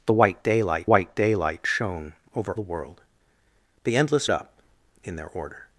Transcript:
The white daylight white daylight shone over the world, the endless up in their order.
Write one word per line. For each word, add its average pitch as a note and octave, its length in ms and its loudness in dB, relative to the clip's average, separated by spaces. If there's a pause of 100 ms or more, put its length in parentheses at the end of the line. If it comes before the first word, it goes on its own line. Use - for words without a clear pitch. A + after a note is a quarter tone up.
The A#2 80 2
white G#2+ 300 4
daylight G2+ 440 0
white G2 320 4
daylight F#2+ 480 0
shone E2+ 500 -4 (200)
over G2 220 -6
the A2 80 -6
world, E2+ 420 -10 (840)
the A#2 120 2
endless D3 340 2
up - 220 -2 (520)
in F2 120 -10
their D#2 140 -10
order. D2+ 380 -12 (100)